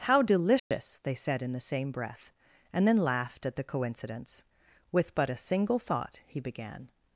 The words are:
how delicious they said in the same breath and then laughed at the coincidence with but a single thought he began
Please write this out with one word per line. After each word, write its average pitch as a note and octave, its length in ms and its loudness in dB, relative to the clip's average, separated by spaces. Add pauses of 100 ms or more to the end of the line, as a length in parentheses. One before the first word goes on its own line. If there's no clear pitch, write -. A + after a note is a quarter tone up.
how C4+ 180 6
delicious G3+ 800 2
they C#3 100 -4
said B2+ 300 -2
in B2 80 -6
the B2+ 80 -4
same C3+ 320 -4
breath A#2 420 -8 (400)
and F#3+ 140 4
then A3+ 100 6
laughed B2 480 -2
at C3 100 -4
the - 80 -4
coincidence A#2+ 800 -6 (480)
with F3 220 0
but C#3+ 160 2
a B2+ 80 -4
single G3+ 400 0
thought - 480 -4
he - 140 -8
began A#2+ 500 -10 (260)